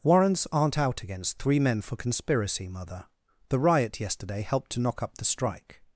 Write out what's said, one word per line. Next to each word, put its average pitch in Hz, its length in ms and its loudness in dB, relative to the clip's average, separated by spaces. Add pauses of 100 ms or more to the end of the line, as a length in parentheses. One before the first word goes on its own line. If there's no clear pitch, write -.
"Warrants 185 480 4
aren't 151 260 2
out 139 260 -2
against 95 340 -4
three 143 220 2
men 123 220 2
for - 140 -8
conspiracy, 117 720 -2
mother. 92 380 -12 (440)
The 131 100 0
riot 143 400 2
yesterday 101 420 -4
helped 135 300 -4
to - 80 -2
knock 120 240 -2
up - 140 -10
the - 80 -8
strike." - 560 -4 (140)